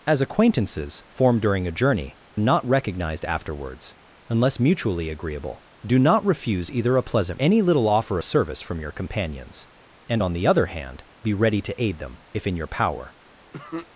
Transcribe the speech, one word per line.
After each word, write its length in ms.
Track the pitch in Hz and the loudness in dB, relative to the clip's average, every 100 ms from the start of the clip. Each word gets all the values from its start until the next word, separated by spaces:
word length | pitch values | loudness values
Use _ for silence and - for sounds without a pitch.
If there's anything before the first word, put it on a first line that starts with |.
| - | 2
As 120 | 147 | 2
acquaintances, 840 | 139 - 233 214 98 - 73 - - | 2 4 4 4 0 -2 -4 -6 -8
formed 320 | - 127 120 | 2 4 4
during 260 | 104 98 90 | 2 2 -2
a 40 | |
journey, 460 | 80 131 110 65 - - - | 0 2 2 -4 -14 -8 0
not 280 | 110 156 123 | 2 2 2
recognized 560 | 131 113 90 82 80 | 0 0 -4 -4 -4
afterwards, 680 | 87 80 - 73 67 64 - - - - - | -4 -4 -4 -8 -8 -8 -10 -10 -20 -20 -4
unless 300 | 117 123 - | 0 2 2
mutually 520 | 127 185 113 87 80 | 2 2 0 -2 -4
agreeable, 520 | 76 80 73 65 60 - - | -6 -6 -6 -8 -12 -18 -16
do 140 | 104 127 | 0 4
not 260 | 135 208 | 6 4
refuse 460 | 202 165 - 92 87 | 2 0 0 -2 -2
either 260 | 123 113 131 | -2 2 0
a 60 | |
pleasant 360 | - 117 90 - | 2 0 0 0
any 240 | 147 220 | 2 4
little 260 | 180 156 107 | 4 4 4
offer 300 | 104 - 92 | 2 2 -2
service 380 | - 151 82 73 | 0 0 0 -4
from 180 | - 85 | -6 -8
your 140 | 76 | -8
companions; 760 | - 92 107 85 69 62 - - - - - - | -8 -6 -4 -6 -8 -8 -8 -8 -18 -20 -20 -4
and, 160 | 117 | 0
on 140 | 92 | 0
the 120 | 87 110 | 2 2
other 200 | 185 90 | 2 0
hand, 380 | 82 65 67 - - | -4 -12 -14 -20 -6
be 100 | 110 | -2
ready 300 | 101 110 104 | 2 2 2
to 200 | - - | -4 -2
aid 140 | 113 80 | -2 -2
them, 280 | 67 62 - | -10 -14 -10
if 120 | 104 101 | -6 -4
in 80 | |
your 120 | 87 78 | -4 -6
power. 480 | - 104 67 62 - - - - 147 147 165 - | -2 -2 -2 -10 -18 -20 -20 -18 -16 -12 -12 -12